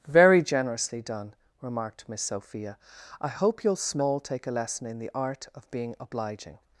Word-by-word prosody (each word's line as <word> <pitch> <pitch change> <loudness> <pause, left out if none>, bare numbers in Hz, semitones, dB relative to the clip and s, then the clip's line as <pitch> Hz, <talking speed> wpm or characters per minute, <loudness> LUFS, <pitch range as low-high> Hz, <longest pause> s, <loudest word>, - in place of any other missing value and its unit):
"Very 175 +4 +11
generously 120 -5 -1
done," 105 -2 -8 0.3
remarked 115 -3 -7
Miss 110 -1 -5
Sophia; 100 +1 -6 0.4
"I - - -1
hope 210 +4 +1
you'll 205 -3 +4
small 140 -5 0
take 130 -2 -7
a - - -2
lesson 120 +1 -3
in 115 0 -9
the 115 0 -9
art 135 0 -4
of - - -20
being 120 -2 -6
obliging." 105 -4 -8
120 Hz, 170 wpm, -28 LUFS, 110-140 Hz, 0.4 s, Very